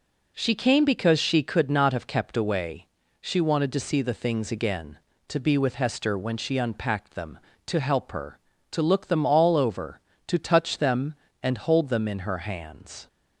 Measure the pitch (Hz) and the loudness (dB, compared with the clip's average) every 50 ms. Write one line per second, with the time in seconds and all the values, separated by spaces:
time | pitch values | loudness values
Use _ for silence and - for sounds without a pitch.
0 | _ _ _ _ _ _ _ - - - 226 226 - 254 269 294 302 277 262 - | _ _ _ _ _ _ _ -6 -2 -2 -2 2 2 4 4 6 4 4 2 4
1 | - 175 160 151 - - - 160 139 - - 175 147 131 143 143 139 139 127 120 | 4 4 4 4 2 2 2 2 0 2 0 0 2 2 2 4 4 4 2 0
2 | - - - 127 107 - - 120 107 104 104 92 87 82 78 87 _ _ _ _ | -4 -2 -2 -2 -2 0 -2 -2 0 0 0 -2 -2 -4 -8 -12 _ _ _ _
3 | _ _ _ _ - - - 185 165 156 151 143 143 131 127 139 - - - 143 | _ _ _ _ -12 -4 -2 0 2 2 2 2 0 0 -2 -4 -4 -2 -2 0
4 | 123 123 110 - - 120 117 110 110 - 117 104 - 107 98 85 80 73 78 _ | 0 -2 -4 -2 -2 -2 -2 -2 -2 -4 -4 -2 -2 -2 -2 -4 -8 -12 -18 _
5 | _ _ _ _ _ - - 143 120 151 143 139 135 131 - - 131 117 - - | _ _ _ _ _ -8 -8 -2 0 0 2 2 2 0 0 0 -2 -2 -2 -2
6 | - 110 104 95 98 113 113 117 - - 135 131 123 117 104 - - 127 110 101 | -2 -2 -2 -2 -4 -4 -6 -6 -4 -4 -2 -2 -2 -2 -4 -4 -4 -4 -4 -4
7 | _ _ _ 92 85 78 73 - _ _ _ _ _ - - 160 131 135 143 127 | _ _ _ -10 -10 -10 -12 -18 _ _ _ _ _ -4 -2 -2 0 0 0 -2
8 | - - - 82 71 76 - _ _ _ _ _ _ _ - - 156 165 185 196 | -2 -4 -8 -8 -8 -8 -14 _ _ _ _ _ _ _ -4 -2 2 2 0 0
9 | - - 170 156 147 135 143 156 165 175 170 151 135 117 95 - 82 71 69 _ | 0 -2 0 0 2 4 4 4 6 4 4 2 2 0 0 -4 -8 -8 -10 _
10 | _ _ _ _ _ - - 165 - - 170 165 - - - - 156 135 123 123 | _ _ _ _ _ -4 -4 -4 0 4 4 4 4 2 -4 -2 0 0 2 0
11 | 135 151 151 _ _ _ _ _ - 127 127 110 - - 160 165 156 131 127 110 | -2 -4 -8 _ _ _ _ _ -4 -4 -4 -2 0 2 2 2 4 2 -2 -2
12 | 110 107 101 98 92 104 95 85 85 104 98 87 82 78 76 - - - - - | 0 -2 -4 -4 -4 -4 -6 -4 -4 -6 -8 -8 -10 -14 -18 -20 -20 -18 -18 -18
13 | - _ _ _ _ _ _ _ | -18 _ _ _ _ _ _ _